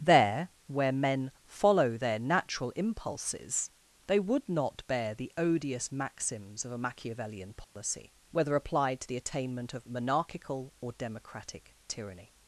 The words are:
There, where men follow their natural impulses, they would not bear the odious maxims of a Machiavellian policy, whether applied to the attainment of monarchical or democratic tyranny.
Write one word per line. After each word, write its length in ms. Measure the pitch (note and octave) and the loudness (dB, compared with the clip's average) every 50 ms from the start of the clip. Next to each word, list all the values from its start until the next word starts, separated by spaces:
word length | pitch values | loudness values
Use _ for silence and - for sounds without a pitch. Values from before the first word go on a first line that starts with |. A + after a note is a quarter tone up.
| D3 | 10
There, 460 | E3+ E3+ C#3 A2 G2+ G#2 C3+ F3 - - _ _ | 10 10 10 10 8 2 -2 -4 -6 -10 _ _
where 260 | - C3+ C#3 C#3 C3 | -4 0 2 2 2
men 380 | C3 C3+ C#3+ C#3 C3+ C3+ C3 C3 - - _ | 4 4 2 2 2 0 -2 -6 -8 -14 _
follow 500 | - - - - G3+ G#3 F#3 C#3+ A#2+ A2+ | -20 -4 4 6 6 8 8 6 4 2
their 220 | A2+ B2+ A#2+ A2 | 0 -2 -2 0
natural 540 | A2 A#2 C3 E3+ F#3 - - - - F3+ - | 0 0 2 2 2 2 -2 -6 -4 -4 -4
impulses, 960 | - - F#3 A3+ G#3+ - - - - - - - - - - - - - - - - - _ _ _ _ _ | -2 -2 -2 -2 -2 -4 -6 -6 -6 -4 -6 -6 -6 -6 -6 -4 -4 -4 -4 -4 -12 -20 _ _ _ _ _
they 120 | - G3 G#3 | 2 2 2
would 300 | F#3+ F#3+ B3 D4 - - | 4 2 0 0 0 0
not 320 | F3+ D#3 C3+ A#2 - - - | 0 0 0 -2 -4 -8 -4
bear 260 | - C3 B2 A2+ G#2+ G#2+ | -2 -2 -2 0 -4 -4
the 180 | A2 B2+ - - | -6 -8 -6 -2
odious 540 | - E3+ E3+ E3 D#3+ D3+ C#3 B2+ A#2+ - - | 0 2 2 2 2 0 -2 -4 -4 -4 -4
maxims 760 | C#3 C3+ C#3 - - - - - B2+ G#2+ G2+ G2 G#2 G2+ - | -4 -4 -4 -6 -6 -6 -6 -4 -4 -6 -10 -12 -10 -10 -8
of 60 | A#2+ | -6
a 60 | B2 | -4
Machiavellian 760 | A#2+ B2 B2 A#2+ - - A#2+ A2+ B2 A2+ G#2+ G#2+ G2 F#2 F#2+ G#2+ | -4 -4 -4 -4 -6 -8 -8 -6 -6 -6 -8 -8 -10 -10 -10 -12
policy, 580 | - - _ _ G#2 G#2 - - - - - _ - _ _ | -14 -16 _ _ -8 -6 -4 -6 -6 -8 -18 _ -20 _ _
whether 240 | - D#3+ D#3 C#3+ C#3+ | 0 0 2 2 2
applied 440 | C#3+ - - E3+ D3 C#3 C3 C3 B2+ | 0 0 0 0 2 2 2 0 -4
to 60 | - | -6
the 100 | - B2+ | -6 -6
attainment 580 | B2 - - - C#3+ C3 B2+ B2 B2 A#2+ A#2+ - | -6 -6 -4 -4 -4 -4 -4 -4 -6 -6 -8 -8
of 120 | B2 - | -10 -10
monarchical 880 | A#2+ B2 B2 A#2+ B2+ C3+ D#3 E3+ - - E3 - - C#3 C3+ C3 C3+ _ _ | -8 -6 -4 0 2 2 2 0 -2 -8 -12 -6 -6 -6 -6 -6 -10 _ _
or 140 | - A#2+ A#2 | -8 -8 -6
democratic 840 | - B2+ A2+ A2 G#2+ - - - A2 - - - F2 - - - _ _ - | -6 -8 -6 -6 -10 -12 -12 -14 -12 -12 -12 -14 -14 -18 -20 -20 _ _ -12
tyranny. 420 | - - G#2+ G2+ F#2 F2 G2 - _ _ _ | -10 -10 -8 -10 -12 -14 -18 -20 _ _ _